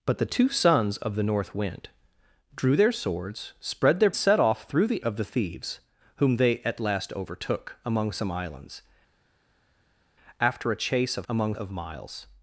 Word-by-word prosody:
But - - +1
the - - +1
two 250 +1 +3
sons 145 - +4
of 110 -2 -5
the 105 - 0
North 105 -1 -1
Wind 100 -3 -5 0.7
drew 130 +1 +3
their 210 +8 +6
swords, 95 - -5
spread 170 - +2
their 210 -2 +6
set 205 +2 +5
off 110 -1 +3
through 175 +9 +2
the 235 - -3
of 115 -4 -2
the 110 - -2
thieves, 105 -4 -4 0.4
whom 135 -4 +3
they 120 -1 +3
at 115 - -3
last 105 -3 -2
overtook 95 -2 -6
among 110 -3 -1
some 100 -2 -3
islands, 80 -6 -8 1.6
after - - +1
a - - -1
chase 125 0 0
of - - -7
among 110 -3 -1
of 105 -2 -8
miles. 85 -4 -10
110 Hz, 170 wpm, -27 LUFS, 100-130 Hz, 1.6 s, their